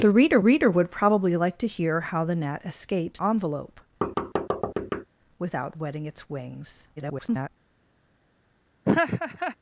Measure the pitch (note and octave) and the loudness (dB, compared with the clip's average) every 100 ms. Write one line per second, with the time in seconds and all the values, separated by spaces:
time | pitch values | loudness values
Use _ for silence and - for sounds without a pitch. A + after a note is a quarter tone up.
0 | G#3+ G#3 D#4 C#4+ G3+ D4 C4 F3 F3 - | 8 8 6 6 6 6 4 4 0 2
1 | G#3 G#3 F#3 F3 F3 - A3+ - E3 D#3+ | 2 4 2 2 0 -2 -6 -2 0 0
2 | E3 E3+ E3 F3 C#3+ C#3+ - - - F#3+ | -2 -4 -2 -2 -4 -6 -10 -14 -6 -4
3 | E3 - F#3+ A3 F3 C#3+ C3 - _ _ | -4 -4 0 0 -2 -6 -10 -18 _ _
4 | - - - - - - - - - - | -2 -2 -4 -6 -4 -4 -4 -6 -6 -8
5 | - _ _ _ F3+ C#3 C3 D#3 D3+ D3+ | -8 _ _ _ -6 -6 -6 -8 -8 -6
6 | D3+ - - C#3 B2 C3 D3+ - - - | -10 -12 -12 -10 -10 -14 -16 -18 -18 -10
7 | C#3+ C#3 - A3 C#3 _ _ _ _ _ | -8 -6 -4 -4 -4 _ _ _ _ _
8 | _ _ _ _ _ _ _ _ - D#4+ | _ _ _ _ _ _ _ _ 2 2
9 | E4 - D#4 - F4 - | 2 -2 -6 -8 -8 -8